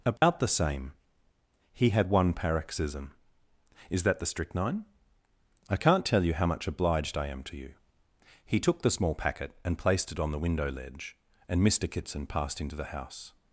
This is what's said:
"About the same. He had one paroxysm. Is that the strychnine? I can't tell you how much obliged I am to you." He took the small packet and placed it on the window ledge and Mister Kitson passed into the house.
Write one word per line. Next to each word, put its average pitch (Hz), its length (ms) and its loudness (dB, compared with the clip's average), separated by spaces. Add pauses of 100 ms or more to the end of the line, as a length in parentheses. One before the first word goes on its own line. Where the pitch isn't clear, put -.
"About 151 360 2
the 123 80 2
same. 69 460 -2 (760)
He 120 200 2
had 98 180 2
one 92 240 6
paroxysm. 78 800 -4 (800)
Is 90 100 0
that 92 160 4
the - 80 -6
strychnine? 131 600 -4 (840)
I 101 60 2
can't 175 320 4
tell 101 160 4
you 82 100 4
how 85 140 2
much 82 240 0
obliged 80 480 0
I 71 100 -2
am 67 160 -10
to - 140 -12
you." 67 160 -14 (720)
He - 160 0
took - 220 0
the 120 80 4
small 82 220 0
packet - 520 -4
and 87 120 0
placed 92 360 0
it 80 60 -6
on 78 120 0
the 73 80 -4
window 78 320 -2
ledge 64 460 -14 (320)
and 90 120 2
Mister 101 280 2
Kitson 76 380 -8
passed 73 340 -4
into 73 160 -6
the 76 180 -10
house. - 380 -14 (200)